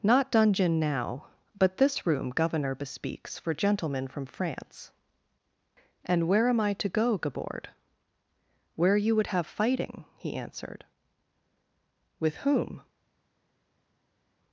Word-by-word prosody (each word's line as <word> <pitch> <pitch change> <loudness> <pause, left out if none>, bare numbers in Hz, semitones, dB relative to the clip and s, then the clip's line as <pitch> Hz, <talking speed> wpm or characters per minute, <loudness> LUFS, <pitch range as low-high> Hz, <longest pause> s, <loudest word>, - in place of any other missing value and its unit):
Not 255 +5 +5
dungeon 195 -7 +4
now, 135 -3 -2 0.3
but 190 -1 +3
this 275 +1 +3
room 140 -6 0
Governor 155 -1 0
bespeaks 135 0 -8
for 165 - -2
gentlemen 160 -7 0
from 135 +1 -7
France." 165 +2 -7 1.1
"And 170 -2 +2
where 210 +6 +4
am 245 -2 +3
I 205 -1 +2
to 200 - -2
go, 220 +3 +2
Gabord?" 150 -5 -6 1.1
"Where 185 +5 +4
you 220 +2 +2
would 215 -1 +2
have 180 -3 0
fighting," 235 +8 -2
he - - -6
answered. - - -9 1.3
"With 155 -1 0
whom?" 280 0 0
180 Hz, 115 wpm, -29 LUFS, 155-215 Hz, 1.3 s, Not